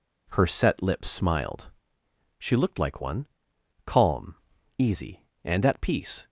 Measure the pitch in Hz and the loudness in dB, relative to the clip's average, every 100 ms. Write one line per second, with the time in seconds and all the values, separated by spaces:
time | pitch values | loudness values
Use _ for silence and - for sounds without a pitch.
0 | _ _ _ - 92 - 113 - 95 - | _ _ _ 2 2 4 4 4 -2 -2
1 | - - 92 80 52 - - _ _ _ | -2 0 0 0 -2 -10 -16 _ _ _
2 | _ _ _ _ - 123 180 - 71 - | _ _ _ _ -2 0 0 -2 -4 -4
3 | 65 90 147 _ _ _ _ _ - 131 | -6 -6 -8 _ _ _ _ _ 0 4
4 | 95 64 - - _ _ _ - 123 92 | 4 2 -8 -18 _ _ _ -2 0 0
5 | - - _ _ - 90 131 - - 143 | -6 -14 _ _ -2 2 2 0 -2 -2
6 | - - - | -4 -10 -10